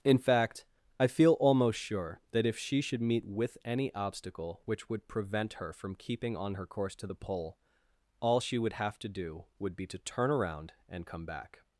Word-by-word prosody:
In 135 -1 +9
fact, 120 -3 +3 0.3
I 130 - +7
feel 160 +6 +8
almost 130 -7 +6
sure 90 -6 -5
that 115 0 +3
if 115 -1 +1
she 140 +3 +1
should 130 -4 -2
meet 115 -1 +2
with 110 +4 -2
any 130 +3 -1
obstacle 95 -4 -6
which 110 -1 -4
would 110 -2 -5
prevent 110 0 -2
her - - -8
from 95 -1 -9
keeping 120 +2 -4
on 100 -1 -4
her 95 -1 -7
course 95 0 -5
to 105 - -9
the 95 -2 -7
pole, 95 -6 -6 0.6
all 120 +1 +5
she 125 0 -1
would 115 -1 0
have 105 -1 -3
to 110 - -6
do 85 -4 -8
would 95 -3 -5
be 95 - -6
to 95 - -9
turn 125 +7 0
around 80 - -1
and 85 -1 -10
come 85 0 -10
back. - - -10
110 Hz, 205 wpm, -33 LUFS, 95-120 Hz, 0.6 s, In